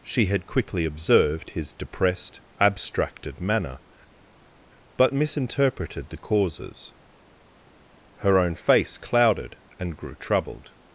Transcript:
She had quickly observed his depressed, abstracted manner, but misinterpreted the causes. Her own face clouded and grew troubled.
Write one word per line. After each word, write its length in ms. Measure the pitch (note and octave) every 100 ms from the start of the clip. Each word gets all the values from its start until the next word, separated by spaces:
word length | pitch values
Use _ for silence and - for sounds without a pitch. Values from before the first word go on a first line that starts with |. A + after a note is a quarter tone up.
She 240 | - -
had 220 | F#2 G2 -
quickly 360 | C3+ - F#2
observed 680 | D#2+ D2+ E2 A#2 D#2 D#2+ -
his 220 | F2 D2+
depressed, 680 | - - - F#2 F2 - - - -
abstracted 800 | G2+ G2+ - - D#2 - D2+ C2
manner, 400 | F#2 A2 D2+ C2 _ - - _ - _ - _ _ - _ -
but 160 | C3
misinterpreted 1000 | C3+ D3+ - B2+ - C#3 - E2+ - C#2+
the 80 | D2+
causes. 760 | - G#2+ F#2 - G1+ - - _ _ _ _ _ _ _ _ _ _ _ _ -
Her 220 | G2+ F#2+
own 180 | F2+ E2+
face 420 | - B2+ - -
clouded 600 | - A#2+ A#2+ E2+ B1 - - -
and 180 | F2+ D#2+
grew 200 | C#2 C2
troubled. 580 | - G2+ D#2+ A1+ - _ _